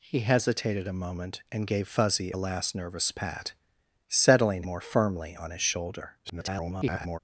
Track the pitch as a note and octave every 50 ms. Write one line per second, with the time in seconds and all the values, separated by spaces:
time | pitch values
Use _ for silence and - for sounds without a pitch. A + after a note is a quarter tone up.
0 | - - - C3+ A2 G#2 C3 B2 - B2+ A#2 - - A2+ G2+ G2+ F2+ G2 F#2 F#2
1 | F2+ F2+ F2+ F2 F2 F#2 - - - _ - G#2+ G#2+ F#2+ G#2+ G2+ G2 - - -
2 | A2 G2+ - - F#2+ F2+ F#2 F#2+ F#2+ F#2+ F#2 F2+ F2+ - - G2 F2 F2 F#2 E2+
3 | - - - - G2+ F2 D#2 - - - - _ _ _ _ _ _ _ _ _
4 | _ _ - - - - C3 B2 A#2+ G#2+ G2 F#2 F2 F#2 F2 F2 - - - A#2+
5 | G#2+ G#2 F#2 E2+ D#2+ D#2 D#2 D#2 E2+ D#2+ E2 E2 - - - F2 E2+ F2 - E2+
6 | - - - _ _ - F2 E2+ - - F#2+ G2 G2 F2+ F#2 F#2+ G2 - F2 F2+
7 | F2 F2+ E2+ E2